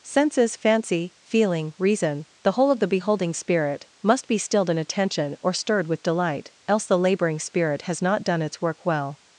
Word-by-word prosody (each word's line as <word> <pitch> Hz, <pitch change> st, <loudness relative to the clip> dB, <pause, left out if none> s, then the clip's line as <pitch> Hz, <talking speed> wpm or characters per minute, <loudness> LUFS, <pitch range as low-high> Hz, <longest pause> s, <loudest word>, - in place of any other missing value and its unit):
Senses, 275 Hz, -5 st, +2 dB
fancy, 195 Hz, -6 st, +1 dB
feeling, 175 Hz, -9 st, 0 dB
reason, 175 Hz, -7 st, 0 dB, 0.2 s
the 195 Hz, -, +3 dB
whole 265 Hz, +6 st, +4 dB
of 270 Hz, -, +1 dB
the 205 Hz, -, +2 dB
beholding 190 Hz, -2 st, 0 dB
spirit, 150 Hz, -5 st, -1 dB
must 230 Hz, +7 st, +3 dB
be 225 Hz, -4 st, +2 dB
stilled 195 Hz, -1 st, +1 dB
in 165 Hz, -, +1 dB
attention 160 Hz, -2 st, -2 dB
or 185 Hz, -, +1 dB
stirred 190 Hz, -1 st, 0 dB
with 160 Hz, -1 st, -3 dB
delight; 170 Hz, -4 st, -2 dB, 0.2 s
else 210 Hz, +2 st, +2 dB
the 190 Hz, -, +3 dB
laboring 175 Hz, -3 st, +1 dB
spirit 155 Hz, -2 st, -1 dB
has 175 Hz, -2 st, -5 dB
not 195 Hz, +4 st, +1 dB
done 170 Hz, -4 st, 0 dB
its 155 Hz, +2 st, -6 dB
work 165 Hz, +1 st, -3 dB
well. 145 Hz, -4 st, -2 dB
180 Hz, 185 wpm, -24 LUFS, 160-210 Hz, 0.2 s, whole